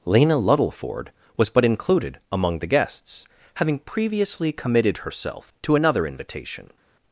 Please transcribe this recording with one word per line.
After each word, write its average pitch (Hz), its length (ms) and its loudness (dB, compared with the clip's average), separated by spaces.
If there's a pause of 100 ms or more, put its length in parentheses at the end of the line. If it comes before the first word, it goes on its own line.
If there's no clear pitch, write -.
Lena 127 300 6
Luddleford 113 760 0 (280)
was 113 140 2
but 123 120 4
included 117 560 0 (120)
among 90 260 0
the 82 160 -4
guests, - 540 -4 (280)
having 156 220 0
previously 208 720 -4
committed 117 480 0
herself - 640 -10
to - 140 2
another 143 340 2
invitation. 67 640 -12 (420)